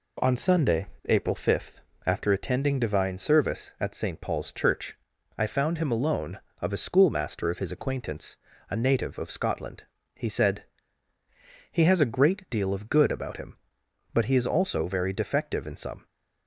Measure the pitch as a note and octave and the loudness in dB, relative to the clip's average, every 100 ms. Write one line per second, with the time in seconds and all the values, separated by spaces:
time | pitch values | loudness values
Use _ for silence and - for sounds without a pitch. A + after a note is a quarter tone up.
0 | _ - C3 B2+ - F3+ A#2+ E2 - - | _ -2 0 2 2 2 4 2 -2 -10
1 | - G#2 - G2 - D#2+ - - _ _ | 0 0 0 -2 0 0 -2 -20 _ _
2 | - F#2+ G#2+ G2 - B2+ C#3 C#3 A2+ G2+ | -2 0 2 0 0 0 0 0 0 0
3 | F#2+ F#2 - D3+ E2 D2 - _ G#2 - | 0 -4 2 2 2 -4 -8 _ -6 -2
4 | G2+ D#2+ - D#2+ - - B2+ - - - | -4 -4 -4 -4 -4 0 0 0 -6 -14
5 | _ _ _ - A2 - D3 E3 D#3 A#2 | _ _ _ -6 -2 0 -2 -2 0 0
6 | D3 G#2 D#2 F#2 _ _ F2+ G2+ - F#3 | 0 -2 -4 -10 _ _ -4 -4 0 4
7 | F#3 D#2 D2 - E2+ F2 F2 F2 - C3 | 4 2 -4 -2 -2 -2 -4 -4 -4 -4
8 | - D2+ - - _ _ _ G#2+ B2+ C3+ | -6 -8 -10 -18 _ _ _ 0 2 2
9 | C#2 - E2+ - A2 - A1 - - _ | -2 -6 -8 -2 -2 -2 -6 -10 -20 _
10 | _ _ A2+ - G#2 G2 - _ _ _ | _ _ -4 2 2 2 -12 _ _ _
11 | _ _ _ _ - - _ - E3 F#3 | _ _ _ _ -20 -20 _ 2 4 4
12 | B2+ A2 D3 F#3+ - A2+ F#2+ G2 G#2+ D3+ | 2 4 4 2 -4 -2 0 -2 2 2
13 | A#2+ C#2 C#2+ - - - _ _ _ _ | 4 0 -6 -8 -12 -14 _ _ _ _
14 | _ - A2 C3 A#2 D3 F#3+ D#2+ E2+ F#2 | _ -2 2 2 2 0 0 -2 -2 0
15 | F#2 F#2+ G#2 C#3+ - D#2+ D2+ D2 - - | -2 -2 -2 -2 -2 -4 -4 -8 -10 -10
16 | _ _ _ _ | _ _ _ _